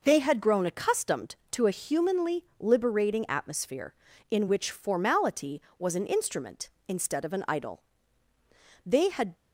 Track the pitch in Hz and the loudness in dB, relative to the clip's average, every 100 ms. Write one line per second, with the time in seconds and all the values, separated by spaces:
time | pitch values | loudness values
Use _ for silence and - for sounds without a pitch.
0 | - 302 269 254 214 202 180 - - 480 | 6 6 4 2 4 2 0 0 0 0
1 | - 139 - - _ - 220 - - 311 | 0 -2 -4 -16 _ 0 2 0 -2 0
2 | 349 370 339 349 _ _ 208 240 240 208 | 2 2 0 -4 _ _ 2 2 2 0
3 | 208 220 - 135 - 156 - 131 - _ | 0 -2 -4 -6 -4 -8 -8 -10 -12 _
4 | _ - _ 214 196 196 - - - 180 | _ -20 _ 0 2 0 -2 -6 -4 0
5 | 208 359 311 - 139 147 _ _ 180 175 | 2 2 0 -4 -10 -12 _ _ -4 -2
6 | 202 415 - - 117 - - _ - 185 | 0 -2 -2 -8 -10 -14 -16 _ -8 -6
7 | - 139 160 190 - 151 120 85 _ _ | -4 -4 -4 -6 -4 -4 -6 -14 _ _
8 | _ _ _ _ _ _ _ - 175 254 | _ _ _ _ _ _ _ -18 2 4
9 | 370 - 208 - _ | 4 0 -4 -6 _